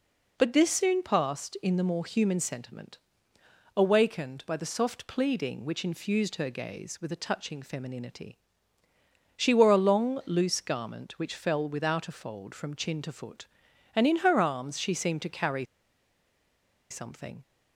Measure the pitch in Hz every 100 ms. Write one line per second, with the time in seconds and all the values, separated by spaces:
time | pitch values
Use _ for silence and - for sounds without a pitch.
0 | _ _ _ _ 262 277 330 - 381 370
1 | 359 190 139 147 - - 190 180 180 170
2 | 170 226 208 180 - 120 120 - - -
3 | _ _ _ _ _ _ _ - 190 214
4 | 220 - 131 131 - 160 165 - 240 -
5 | - - 277 240 131 120 139 160 180 165
6 | - 208 202 - 139 123 113 101 - -
7 | 160 165 - 196 - 147 - 139 127 127
8 | 120 - - - _ _ _ _ _ _
9 | _ _ _ - - 233 220 202 190 202
10 | 240 262 - 175 180 - - 131 117 117
11 | 127 - 160 - 180 151 151 147 156 165
12 | 170 - 123 107 98 - 147 147 - 156
13 | 143 - 113 - - _ _ _ _ 226
14 | 254 330 370 302 160 131 131 - - 175
15 | 175 160 165 - 160 135 127 _ _ _
16 | _ _ _ _ _ _ _ _ _ -
17 | 117 - 139 123 _ _ _